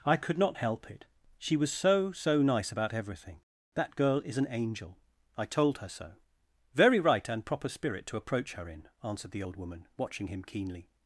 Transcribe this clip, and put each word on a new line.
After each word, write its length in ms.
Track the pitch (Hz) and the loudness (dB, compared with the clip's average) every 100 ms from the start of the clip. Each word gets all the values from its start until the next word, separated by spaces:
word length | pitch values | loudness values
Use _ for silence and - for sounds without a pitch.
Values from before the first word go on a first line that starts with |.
I 120 | - 156 | 4 2
could 200 | - 170 | 2 2
not 200 | 190 | 2
help 340 | - 117 113 - | 2 -2 -2 -8
it. 160 | - - _ _ - | -18 -20 _ _ -14
She 200 | - 156 | -2 0
was 160 | 147 | 0
so 400 | - 190 196 190 | 2 4 4 2
so 280 | 180 160 151 | -2 2 4
nice 300 | 139 117 101 | 4 4 0
about 220 | 107 110 | -2 -2
everything. 480 | 113 101 90 - 80 _ _ _ | -2 -6 -10 -14 -20 _ _ _
That 200 | - 143 | -4 -4
girl 260 | - 139 135 | 2 2 2
is 120 | 147 127 | 0 -2
an 100 | 139 | 0
angel. 480 | 117 113 110 87 - _ _ _ - | 0 -2 -4 -10 -16 _ _ _ -6
I 80 | |
told 340 | 107 - 151 135 | -2 2 2 2
her 100 | 95 | -10
so." 260 | - 85 98 _ _ _ _ _ | -12 -14 -16 _ _ _ _ _
"Very 260 | 131 226 233 | 6 6 8
right 280 | 160 110 - | 6 4 2
and 160 | 113 | -6
proper 240 | - 143 139 | -4 -4 -4
spirit 380 | - 151 98 - | -4 -6 -6 -6
to 100 | 110 | -8
approach 360 | - 127 123 | -2 -2 -2
her 160 | - 85 | -10 -12
in," 180 | 78 - _ | -14 -18 _
answered 280 | 113 104 95 | -8 -6 -8
the 120 | 101 | -8
old 160 | 92 92 | -6 -8
woman, 300 | 87 85 90 - | -10 -12 -14 -6
watching 300 | 127 - 98 | -6 -4 -8
him 160 | 95 | -8
keenly. 460 | 90 107 95 90 - _ | -8 -6 -6 -8 -16 _